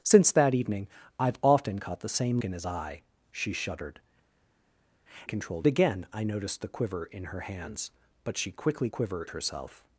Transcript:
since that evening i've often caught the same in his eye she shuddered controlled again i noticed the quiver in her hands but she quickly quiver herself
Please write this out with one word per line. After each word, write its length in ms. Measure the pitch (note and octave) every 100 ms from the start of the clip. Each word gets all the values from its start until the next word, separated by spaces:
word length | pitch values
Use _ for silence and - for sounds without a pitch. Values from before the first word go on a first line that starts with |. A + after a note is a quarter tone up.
since 280 | - G#3+ F3
that 240 | D#3 C#3+
evening 320 | B2+ A2 G2+ G2 - - -
i've 180 | C3 -
often 340 | C#3 C#3+ B2+ G2
caught 200 | - F2+
the 100 | -
same 280 | - B2 A#2+
in 80 | G2+
his 140 | F2
eye 380 | F2+ F2 D#2 D2 _ _ _
she 220 | - G#2+
shuddered 480 | F#2 - E2+ D2 - _ _ _ _ _ _ _ _ _ _ _ - -
controlled 420 | G#2+ - E2+ D3
again 400 | C3 F3+ F#2 E2+
i 100 | G#2+
noticed 380 | G#2+ G#2 F#2+ -
the 80 | G2+
quiver 380 | - A2+ F2+ E2
in 180 | G2+
her 160 | F2 F#2
hands 500 | - F#2+ D#2+ G#2+ - _ _ _
but 120 | - -
she 140 | G2
quickly 400 | - D#3 D3+ A#2+
quiver 380 | - G#2+ F2+ E2
herself 560 | D#2 - C#2+ C2 - _